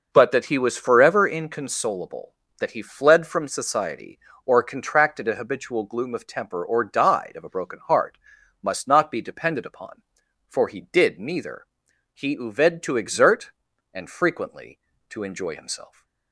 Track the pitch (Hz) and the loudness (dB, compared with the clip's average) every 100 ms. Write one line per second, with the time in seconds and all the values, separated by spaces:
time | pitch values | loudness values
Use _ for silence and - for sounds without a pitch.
0 | _ 147 123 127 - 139 123 - - 120 | _ 4 6 2 0 -2 -2 -2 4 6
1 | 147 180 98 160 156 - 135 - 117 95 | 8 6 0 -2 -10 -12 -10 -6 -6 -6
2 | 82 65 - _ _ _ 107 117 101 - | -10 -12 -16 _ _ _ -8 -8 -14 0
3 | 143 170 165 170 143 - 120 110 90 67 | 6 6 4 -6 -6 -8 -4 -4 -4 -8
4 | 50 - _ _ - 123 - 139 - 151 | -16 -20 _ _ 2 2 2 -10 0 2
5 | 151 - 113 101 113 135 - 120 101 117 | 2 0 -4 -4 -6 -8 -6 -6 -4 -6
6 | 127 117 - 135 110 90 85 117 107 117 | -6 -8 -8 -10 -6 -6 -2 -2 0 2
7 | 165 170 - - 82 92 90 - - 147 | 2 2 -4 -16 -10 -10 -10 -14 0 0
8 | - _ _ _ _ _ 98 92 - 147 | 0 _ _ _ _ _ -6 -6 4 4
9 | 151 117 95 - 165 143 - - - - | 4 -6 -10 -6 -4 -4 -10 -18 -20 -20
10 | _ _ _ _ _ 139 107 98 82 180 | _ _ _ _ _ -2 -2 -4 -2 2
11 | 131 80 113 175 73 55 _ _ _ _ | 2 0 -8 -8 -10 -16 _ _ _ _
12 | _ _ 139 143 120 104 165 165 - 123 | _ _ -6 -6 -6 0 0 0 -4 -4
13 | 87 92 147 233 - _ _ _ _ 95 | -4 4 4 4 -6 _ _ _ _ -16
14 | 85 - 170 - 95 71 60 _ _ _ | -16 -2 -2 -2 -10 -10 -20 _ _ _
15 | _ 113 98 92 90 76 - - - _ | _ -10 -10 -8 -10 -10 -12 -14 -14 _
16 | _ _ _ | _ _ _